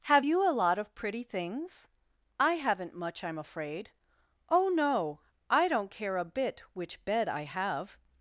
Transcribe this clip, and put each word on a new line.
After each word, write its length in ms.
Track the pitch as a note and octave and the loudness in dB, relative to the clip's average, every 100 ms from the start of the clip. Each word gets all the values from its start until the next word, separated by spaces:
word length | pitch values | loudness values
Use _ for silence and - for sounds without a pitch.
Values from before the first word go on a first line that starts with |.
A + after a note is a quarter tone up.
Have 200 | - C#4+ | 6 4
you 260 | C#4 F4 G4 | 6 4 4
a 60 | |
lot 240 | B3+ F3+ F#3 | 4 2 2
of 160 | G#3 | -4
pretty 300 | - G#3+ A3+ | -8 -6 -6
things? 640 | B3 G3 F3 A#3+ F4 - - _ _ _ _ - | -6 -6 -4 -6 -10 -14 -20 _ _ _ _ 0
I 140 | D4 | 0
haven't 400 | E4+ C4+ F#3+ F3 | 2 0 -2 -4
much, 300 | - E3+ - | -6 -8 -6
I'm 160 | F3 D#3+ | -8 -8
afraid. 500 | D3 E3+ D3+ D#3+ A3+ _ _ _ _ _ _ | -10 -8 -8 -8 -12 _ _ _ _ _ _
Oh, 220 | F4 F#4+ | 2 2
no, 520 | E4+ D4 B3 D#3 D3 _ _ _ | 2 2 2 -2 -6 _ _ _
I 180 | C4 F4 | 2 4
don't 220 | C4 G3 | 0 -2
care 280 | - G#3 F#3 | -8 -4 -2
a 80 | |
bit 360 | F3 C4 A#3+ - - | -2 -2 -2 -4 -14
which 300 | F#3 E3+ - | -10 -8 -8
bed 240 | - A3 A3 | -2 0 0
I 180 | D3+ | -4
have." 520 | D3 F#3 G3 C#3+ G3 - _ _ | -6 -4 -2 -2 -6 -16 _ _